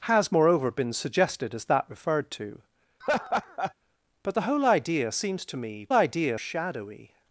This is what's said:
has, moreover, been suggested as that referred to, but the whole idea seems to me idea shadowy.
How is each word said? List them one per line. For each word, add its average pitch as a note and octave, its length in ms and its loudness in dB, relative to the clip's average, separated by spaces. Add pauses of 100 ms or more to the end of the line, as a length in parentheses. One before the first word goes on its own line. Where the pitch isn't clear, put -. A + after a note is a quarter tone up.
has, A3 260 2
moreover, D#3+ 400 4
been A#2+ 220 -2
suggested C3+ 600 -2
as A2+ 120 -10
that C#3 220 2
referred D3+ 440 -2
to, - 280 -10 (1600)
but G3 120 -4
the A3 80 0
whole C#4 240 0
idea D#3+ 460 2
seems F#3+ 340 -4
to - 120 -10
me G#2+ 360 -10
idea D#3+ 460 2
shadowy. A2+ 760 -8 (180)